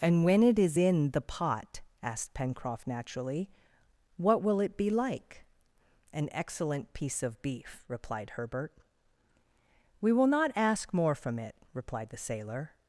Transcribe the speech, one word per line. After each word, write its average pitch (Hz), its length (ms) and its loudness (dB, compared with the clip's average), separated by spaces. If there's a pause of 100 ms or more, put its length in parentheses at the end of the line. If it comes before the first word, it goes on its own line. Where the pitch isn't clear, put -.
"And 170 240 4
when 190 160 6
it 233 160 8
is 175 220 4
in 175 320 4
the 139 120 -2
pot," - 600 -4 (200)
asked 117 300 -6
Pencroft 127 560 -6
naturally, 131 600 -6 (640)
"what 202 260 2
will 202 200 2
it - 160 -4
be 208 120 0
like?" 226 540 -4 (720)
"An - 180 -2
excellent 151 640 -6
piece - 280 -6
of 117 200 -6
beef," - 440 -8
replied 110 460 -8
Herbert. 127 420 -8 (1300)
"We 226 140 2
will 262 140 4
not 294 280 2
ask 220 380 0
more 160 220 4
from 117 220 -6
it," 110 160 -10 (200)
replied 113 380 -8
the - 120 -14
sailor. 117 480 -6 (160)